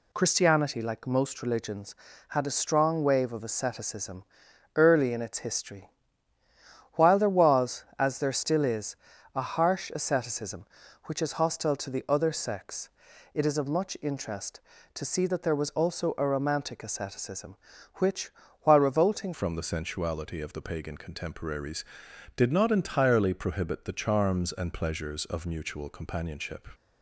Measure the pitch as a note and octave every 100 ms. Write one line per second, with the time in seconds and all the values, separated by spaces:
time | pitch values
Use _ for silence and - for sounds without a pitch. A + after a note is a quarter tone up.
0 | _ - F3+ - F3 D#3 D3 A#2+ A2+ A2+
1 | C3 B2+ C3+ - B2 A#2 A2 G2+ G#2 -
2 | - - _ D3+ C#3 - - D3+ D#3+ E3
3 | C#3+ C3+ B2+ A#2 A2 - B2+ A2+ G#2+ G#2+
4 | - F#2 - _ - _ _ - E3 D#3+
5 | C3 A#2 A#2 - A#2 - - G2+ F#2 _
6 | _ _ _ _ _ _ - - _ -
7 | E3 G3 G#3 F3+ D#3+ C3 B2+ - - -
8 | C3+ B2 C#3 C3 - D#3 C#3 A2 G#2 -
9 | - - - C3+ B2 - E3+ F#3 - D3
10 | - C3+ A#2 - G#2 F2+ - - - -
11 | - D#3 D#3 - D#3+ - D#3+ C#3 - C3
12 | - D3 D#3+ D3+ - G2+ - - - _
13 | - - - - D3 D3 C3+ D#3 G3 -
14 | D3 C#3 - G2+ - - _ - _ -
15 | C#3+ - F3+ F3 E3+ D3 D3 - E3+ -
16 | E3+ - C#3 C3+ C#3+ C#3+ - A#2+ A2 -
17 | G2+ - - F#2+ F#2 F#2+ - - - -
18 | F#3+ - - _ - _ - D3+ C#3 C#3+
19 | F#3 G#3 F#3+ E3+ F2+ E2 - E2 E2 -
20 | E2 D#2+ D2+ E2 D2+ E2 - E2 D2+ D2+
21 | - D#2 E2+ - D#2+ D2+ C#2+ D#2 - -
22 | - - - - B2 E3+ A3+ G#3 - -
23 | C3 A#2 G2 F2+ F#2 F#2 E2+ E2+ - F#2
24 | - G#2+ G2 F2+ F2 - F2 - E2 D#2+
25 | D2+ D2+ - E2 E2+ D#2+ - D2 C#2+ -
26 | D#2+ E2+ E2 D2 - - - - _ _